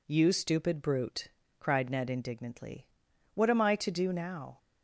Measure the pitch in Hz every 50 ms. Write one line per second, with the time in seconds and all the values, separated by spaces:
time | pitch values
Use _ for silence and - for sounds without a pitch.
0 | _ - 151 156 160 175 190 - - - 160 160 - 175 165 147 - 151 139 131
1 | 123 - _ - - - _ _ _ _ _ _ - - 143 135 131 123 135 131
2 | 127 120 127 127 120 123 120 113 123 120 120 - - - - 127 - _ _ _
3 | _ _ _ _ _ _ _ 196 220 220 240 226 220 208 208 208 - 208 170 170
4 | 185 185 180 175 170 180 185 160 131 127 127 _ _ _ _ _